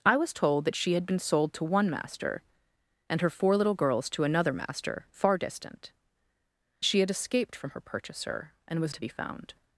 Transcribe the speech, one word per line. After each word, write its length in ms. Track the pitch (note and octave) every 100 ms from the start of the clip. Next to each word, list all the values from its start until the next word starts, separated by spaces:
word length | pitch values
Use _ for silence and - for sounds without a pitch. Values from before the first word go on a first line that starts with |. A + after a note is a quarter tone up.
I 120 | G3+ C4
was 160 | E4
told 320 | - D3+ D3
that 100 | D3+
she 180 | - F3+
had 120 | F3
been 140 | F3 F#3
sold 340 | - D3+ D#3
to 100 | -
one 260 | D#3+ G3 G3+
master, 540 | C#3 - - - - _ _ _ _ _ _ _
and 120 | E3
her 80 | E3+
four 260 | - F#3+
little 200 | G3+ G#3
girls 340 | G3 C#3 A2+ -
to 120 | -
another 300 | D3 E3 E3
master, 520 | C3 - - - - -
far 260 | - G3 F#3+
distant; 540 | - - - - - _ _ _ _ _ _ _ _ _
she 140 | - G3+
had 120 | F#3+
escaped 440 | G3 - - -
from 160 | - C#3
her 100 | -
purchaser, 720 | - - - - - A1 D3+ _ -
and 140 | E3
was 140 | D#3+
to 80 | C#3+
be 80 | -
found. 460 | - - - - - _